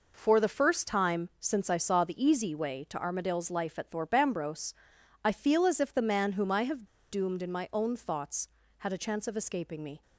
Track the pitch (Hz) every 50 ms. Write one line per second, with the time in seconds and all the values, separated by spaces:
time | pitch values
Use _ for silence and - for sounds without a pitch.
0 | _ _ _ - - 220 220 220 214 202 - - 277 311 349 - - - - 202
1 | 185 175 170 170 170 - _ _ - - - 202 190 - 175 170 - - 185 175
2 | 175 170 175 - 254 294 320 240 220 180 151 151 156 143 131 135 147 _ - -
3 | - 175 180 185 175 185 175 175 170 - 180 170 165 160 - - - _ - 165
4 | 160 - - 262 294 277 226 170 147 147 151 - - - - _ - _ _ _
5 | - _ _ _ - 220 196 - - 285 294 330 359 370 330 - 285 - - 254
6 | 226 220 202 202 196 202 190 196 202 190 190 202 240 254 311 254 208 _ _ _
7 | _ _ - 202 190 185 185 180 180 180 180 180 185 - - 214 214 226 247 233
8 | - - 160 147 143 - - - - _ _ _ _ _ _ _ - 196 190 175
9 | - 226 208 214 - 233 202 220 202 - - 175 165 - 170 151 151 147 143 156
10 | _ _ _